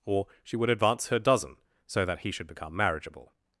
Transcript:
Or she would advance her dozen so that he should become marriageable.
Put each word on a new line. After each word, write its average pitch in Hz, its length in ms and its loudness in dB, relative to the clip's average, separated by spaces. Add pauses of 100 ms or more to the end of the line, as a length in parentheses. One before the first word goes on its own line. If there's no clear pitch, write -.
Or 98 220 0 (160)
she - 120 -8
would 117 140 0
advance 113 380 4
her 120 120 0
dozen 113 380 2 (280)
so 98 200 0
that 87 140 -4
he 101 120 -6
should 85 160 -10
become 80 280 -12
marriageable. 80 580 -2 (260)